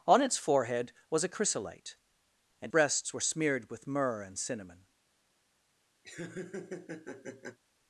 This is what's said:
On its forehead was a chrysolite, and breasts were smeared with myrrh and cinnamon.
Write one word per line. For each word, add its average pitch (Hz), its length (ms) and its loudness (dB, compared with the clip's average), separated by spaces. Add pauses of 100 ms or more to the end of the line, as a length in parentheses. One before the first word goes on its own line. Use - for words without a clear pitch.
On 202 140 10
its 269 160 2
forehead 123 560 2 (160)
was 160 140 2
a 180 60 -2
chrysolite, 101 640 -4 (640)
and 120 140 -8
breasts 143 480 2
were 123 80 -6
smeared 139 480 0
with - 180 -12
myrrh 135 360 0
and 95 160 -10
cinnamon. 95 480 -8 (3000)